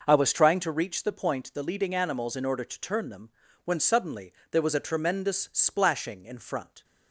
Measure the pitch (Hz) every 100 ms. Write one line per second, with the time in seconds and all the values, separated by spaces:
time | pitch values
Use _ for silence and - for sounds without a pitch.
0 | - 147 139 - 156 185 170 151 185 -
1 | 214 202 180 135 - 147 143 196 185 185
2 | 180 131 120 131 135 127 123 - - 214
3 | 165 98 113 _ _ _ - 170 - 233
4 | 185 110 95 _ _ 160 151 139 - 160
5 | 160 196 190 185 - - - - 185 139
6 | - 95 98 123 - 127 95 - _ _
7 | _